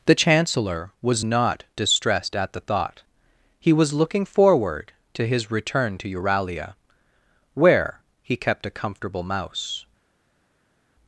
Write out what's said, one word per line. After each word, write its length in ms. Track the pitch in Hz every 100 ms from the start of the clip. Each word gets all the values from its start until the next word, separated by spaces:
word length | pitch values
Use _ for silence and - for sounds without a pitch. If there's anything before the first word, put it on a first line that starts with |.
| -
The 80 |
Chancellor 760 | 160 - 156 170 - 101 82 87 _
was 240 | 120 117
not 400 | 110 117 117 - -
distressed 600 | - 104 - 120 95 -
at 180 | 101 95
the 80 | 92
thought; 400 | - 101 - - _ _ _ _ _ _
he 140 | 170
was 220 | 156 151
looking 300 | 143 156 208
forward 680 | 196 - 196 160 98 76 - _ _
to 100 | -
his 240 | 117 123 110
return 480 | 110 - 139 120 95
to 120 | 101
Euralia, 680 | 92 98 98 92 85 90 - _ _ _ _ _ _ _
where 460 | - 175 123 - - _ _
he 160 | - 123
kept 300 | - 107 101
a 40 |
comfortable 520 | - 107 95 101 92
mouse. 640 | 90 98 85 - - - - _ _ _ _ _ _ _ _ _ _ _